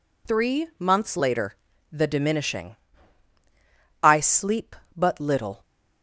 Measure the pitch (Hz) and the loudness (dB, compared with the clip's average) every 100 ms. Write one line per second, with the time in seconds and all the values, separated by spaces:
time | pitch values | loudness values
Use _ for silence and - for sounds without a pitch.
0 | _ _ - 220 240 277 330 _ 180 196 | _ _ -4 0 0 -2 -6 _ 2 2
1 | 214 175 135 117 101 - _ _ _ 151 | 0 -2 0 0 -4 -8 _ _ _ -4
2 | 151 147 147 156 139 101 87 110 _ - | -2 0 0 -2 -4 -8 -12 -20 _ -20
3 | - _ _ _ _ _ _ _ _ _ | -20 _ _ _ _ _ _ _ _ _
4 | 156 151 - - 196 226 - - - - | 6 6 2 -2 -2 -4 -6 -20 -20 -2
5 | 180 - 147 139 104 98 _ _ _ _ | -2 0 -2 -2 -2 -10 _ _ _ _